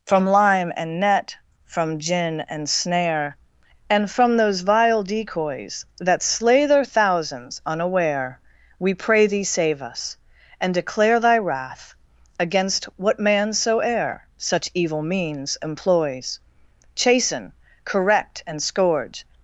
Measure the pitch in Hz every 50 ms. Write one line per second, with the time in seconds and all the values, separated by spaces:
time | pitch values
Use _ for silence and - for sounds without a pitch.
0 | _ - 202 190 190 190 196 202 208 202 190 185 175 170 - - 165 165 160 175
1 | 196 208 202 - - - - - _ _ _ _ _ _ - 175 165 160 160 151
2 | 151 160 180 180 170 165 160 156 - - 156 151 151 143 - - - 180 175 175
3 | 175 170 160 151 147 147 139 _ _ _ _ _ _ _ _ _ _ _ 208 208
4 | 208 185 - - 247 240 233 226 220 208 196 180 180 190 208 226 233 233 226 220
5 | 202 180 214 220 220 - - 170 156 151 131 123 101 - - - - _ _ -
6 | 185 185 175 165 - - - - 220 233 247 277 294 277 285 285 262 - - 226
7 | 214 196 180 170 156 - 143 123 123 127 - - _ 156 160 160 170 180 185 185
8 | 170 156 143 139 131 127 127 _ _ _ _ _ _ _ _ _ 180 190 190 185
9 | - - 220 214 214 208 202 202 196 - - 190 165 156 151 139 127 120 - -
10 | - - - _ _ _ - _ _ _ - _ 185 185 180 180 170 - - 220
11 | 214 220 233 233 220 233 233 226 202 170 135 131 131 131 - - - - - _
12 | _ _ _ _ _ _ _ - 175 170 180 190 190 196 190 - - - _ -
13 | 185 214 - - 208 208 208 202 208 220 214 - - 233 226 226 214 240 240 214
14 | 160 127 - - _ _ _ _ - - 185 165 - - _ 180 175 160 156 151
15 | 156 160 185 196 175 156 151 139 135 139 - - - 156 151 - - 190 180 170
16 | 160 139 127 131 123 - - - _ _ _ _ _ _ _ _ _ _ _ -
17 | - 247 240 254 - - 156 127 98 - - _ _ _ _ _ _ - - 196
18 | 185 196 214 185 - - _ - - - 156 151 - - - - 190 180 160 143
19 | 113 - - - - _ _ _